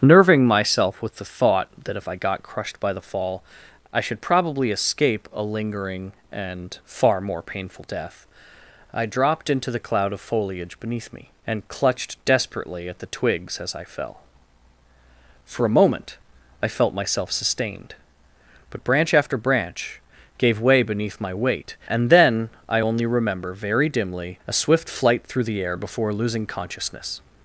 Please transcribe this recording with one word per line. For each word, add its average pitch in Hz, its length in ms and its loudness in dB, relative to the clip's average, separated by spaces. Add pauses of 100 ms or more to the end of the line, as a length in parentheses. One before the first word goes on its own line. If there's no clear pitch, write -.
Nerving 160 460 8
myself 107 560 2
with 110 140 -8
the 101 80 -12
thought 104 420 2 (160)
that 104 140 -8
if 98 120 -8
I 90 80 -6
got 95 260 -4
crushed - 380 -10
by 101 140 -2
the 92 80 -8
fall 95 400 -6 (500)
I 120 80 0
should 117 220 -6
probably 156 480 0
escape 107 640 -2
a 107 80 -4
lingering 101 720 -4 (200)
and 90 540 -10
far 107 340 2
more 92 220 -6
painful - 460 -12
death, 87 360 -10 (680)
I 113 120 -2
dropped 135 440 0
into 135 220 0
the 117 80 -2
cloud 98 320 0
of 98 80 -8
foliage 95 600 -4
beneath 117 320 -6
me - 180 -18 (160)
and 110 220 -6
clutched - 560 0
desperately 90 640 -2
at 90 120 -12
the 95 80 -12
twigs 95 540 -4
as 90 120 -8
I 80 80 -10
fell. 64 400 -10 (1200)
For - 200 -2
a 110 100 2
moment 160 400 4 (460)
I 117 60 -2
felt 110 260 0
myself 95 360 -4
sustained; - 640 -6 (760)
but - 140 -12
branch 147 280 2
after 143 240 4
branch 113 640 -2 (380)
gave 113 240 4
way 127 200 6
beneath 104 380 -4
my 92 140 -6
weight, 110 420 -4 (120)
and 120 200 0
then 123 400 6 (220)
I 113 120 2
only 113 260 0
remember, 98 480 -2
very 107 340 0
dimly, 90 480 -4 (100)
a - 60 -6
swift - 380 2
flight 120 360 2
through 127 180 -2
the 107 180 -2
air 90 160 -2
before 107 340 -2
losing 110 320 -2
consciousness. - 800 -10 (240)